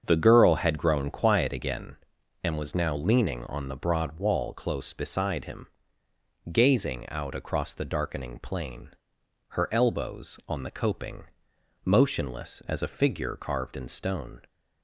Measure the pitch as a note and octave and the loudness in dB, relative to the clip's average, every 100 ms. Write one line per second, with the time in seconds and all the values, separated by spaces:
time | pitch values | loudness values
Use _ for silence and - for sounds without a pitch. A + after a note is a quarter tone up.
0 | - E2 G#2+ A#2+ G2+ D#2+ E2+ D2+ E2 D2+ | 2 4 8 10 8 6 2 2 2 2
1 | C#2 - A2 G2+ C#2 B1+ C#2 A#1 G1+ - | 0 0 2 2 0 -2 -4 -6 -8 -16
2 | _ _ _ _ E2+ D#2 D2+ F2+ E2 D2 | _ _ _ _ -4 -2 -2 0 0 0
3 | E2 B2 F#2 B1 A1+ D2 C2+ C2 E2+ E2 | 2 2 2 -2 -6 -6 -6 -4 0 0
4 | D#2+ D#2 G2+ E2+ A1+ - - C#2+ - - | 0 -2 -2 0 -2 -6 -4 -2 -4 -4
5 | C#2+ - G2 E2 - G2 - _ _ _ | -2 -2 -2 -2 -6 -12 -14 _ _ _
6 | _ _ _ _ - E2+ C3 B2+ D2+ B1 | _ _ _ _ -2 4 6 4 0 -4
7 | G1+ D2+ C#2+ C#2 - D2+ D2 - C#2+ D#2+ | -8 -6 -6 -8 -4 -2 -2 -4 -2 -2
8 | D2+ C#2+ B1+ A#1 - F#2 D2 A#1 G#1+ _ | -2 -6 -8 -10 -6 -6 -6 -10 -16 _
9 | _ _ _ _ _ - F2 A#2 B2 F2 | _ _ _ _ _ -4 0 2 2 2
10 | A1+ - A2 - - D2 C2 - A2 - | -6 -6 -8 -8 -6 -6 -4 -2 -2 -2
11 | G#1+ G#1 - _ _ _ _ _ - G#2 | -8 -10 -16 _ _ _ _ _ 2 4
12 | C3+ - C#2 A#1+ - - - D#2+ - - | 4 0 -4 -6 -8 -10 -4 -4 -4 0
13 | C#3 F#2 B1 G#1+ - C2+ C2 C#2 B1+ - | 0 0 -6 -6 -4 -4 -4 -8 -6 -4
14 | F#2+ F#2 A#1 A1+ _ _ _ _ | -2 -4 -6 -14 _ _ _ _